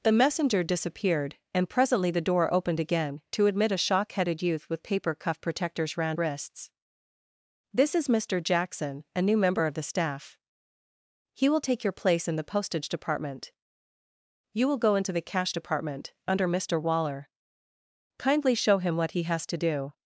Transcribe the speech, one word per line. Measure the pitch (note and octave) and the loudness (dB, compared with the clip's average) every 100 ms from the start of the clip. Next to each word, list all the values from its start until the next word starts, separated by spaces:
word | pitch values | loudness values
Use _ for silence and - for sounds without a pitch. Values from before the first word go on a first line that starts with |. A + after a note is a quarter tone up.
The | A3 | 4
messenger | A3 C4+ - C#4+ G3 | 4 4 4 2 2
disappeared, | E3 F3+ E3+ - G3 D#3+ C#3+ - _ | 0 -2 -4 -2 0 0 -2 -8 _
and | F#3 F#3 | -2 0
presently | - C4 A3 F3+ | 2 2 2 2
the | E3+ | 0
door | E3 F3+ E3 | 2 2 2
opened | F#3 F3 E3 | 2 0 -2
again | D#3+ E3+ D3+ C#3+ _ | 0 0 -2 -6 _
to | - | 2
admit | G#3 G3 G#3+ | 2 2 0
a | F#3+ | 0
shock | - F#3+ G#3 | 0 0 0
headed | - F3+ E3 | -2 -2 0
youth | F3 D#3+ - | 0 -2 -4
with | E3 | -8
paper | - G3 E3+ | -2 -2 -2
cuff | D#3 - D#3 | -2 -4 -2
protectors | F3 - E3+ - D#3 | -4 -4 -4 -2 -4
round | - D#3+ D#3+ | -2 -2 0
wrists. | E3 C#3+ - - - _ _ _ _ _ _ _ _ _ _ | -2 -4 -10 -14 -20 _ _ _ _ _ _ _ _ _ _
'This | G3+ D4 | 2 2
is | F4 C#4 | 2 2
Mister | A3+ - F3+ | 0 0 -4
Jackson, | D#3+ F3 F3+ - D3 C#3 - | 0 -2 -2 -6 -6 -8 -8
a | - | -2
new | F#3+ A3 | 2 4
member | F#3 F#3 | 2 2
of | D#3+ | 0
the | D3 | -2
staff. | D3+ - D#3+ C#3 - - _ _ _ _ _ _ _ _ _ | -6 -2 -2 -4 -12 -20 _ _ _ _ _ _ _ _ _
He | - C4+ | 0 2
will | D#4 | 2
take | C4 A#3+ | 0 -2
your | G3+ | -2
place | - G3 E3+ - | 0 2 2 0
in | D#3+ | -4
the | |
postage | D3+ G#3 G3+ E3 - | -2 -4 -2 -6 -4
department. | D#3+ - D3 D3 C3+ - _ _ _ _ _ _ _ _ _ _ | -6 -4 -4 -4 -8 -14 _ _ _ _ _ _ _ _ _ _
You | G#3 C4 | 0 0
will | C4+ | 4
go | A3+ G3+ | 4 2
into | G3 | 0
the | E3+ | -4
cash | - F#3+ F#3 | -2 -4 -2
department, | E3 - D3+ D#3 C#3 - _ - | -6 -4 -4 -4 -8 -12 _ -2
under | F#3+ F3+ | 0 2
Mister | F3+ - D#3+ | 0 -2 -2
Waller. | E3 E3 D#3 C#3 D3 _ _ _ _ _ _ _ _ - | 0 0 -2 -6 -12 _ _ _ _ _ _ _ _ -4
Kindly | C4 D4 C#4 A#3+ | 2 4 4 2
show | - G3 | 4 4
him | F3+ E3 | 2 0
what | D#3+ | 0
he | F3 | -2
has | E3 E3 - | -2 -4 -4
to | E3 | -2
do.' | E3 D3 C#3 _ _ | 0 0 -6 _ _